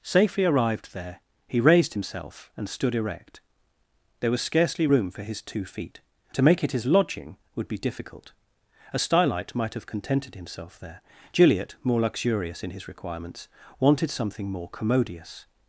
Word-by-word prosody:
Safely 195 0 +3
arrived 120 -10 +1
there, 90 -1 -10 0.3
he 120 - 0
raised 165 +7 +6
himself 100 -2 -8
and 100 - -7
stood 125 +2 -2
erect. 110 -2 -6 0.8
There 115 - +1
was 120 - 0
scarcely 165 0 +2
room 130 -11 +3
for 105 - -11
his 110 0 -7
two 105 -3 -7
feet. 95 - -11 0.3
To 135 - 0
make 160 +4 +6
it 145 - -1
his 125 -2 -2
lodging 195 +9 +1 0.2
would - - -5
be - - -5
difficult. - - -8 0.6
A - - -2
Stylite - - +2
might 115 -1 -3
have 115 - -9
contented 130 +5 -3
himself 90 -3 -13
there; - - -15 0.3
Gilliatt, - - +5
more 120 -2 +2
luxurious 105 -7 -2
in 90 - -6
his 95 +1 -12
requirements, 85 -1 -10 0.3
wanted 145 +3 +4
something 105 -5 -5
more 85 -2 -7
commodious. 110 -8 -2
115 Hz, 160 wpm, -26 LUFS, 100-140 Hz, 0.8 s, raised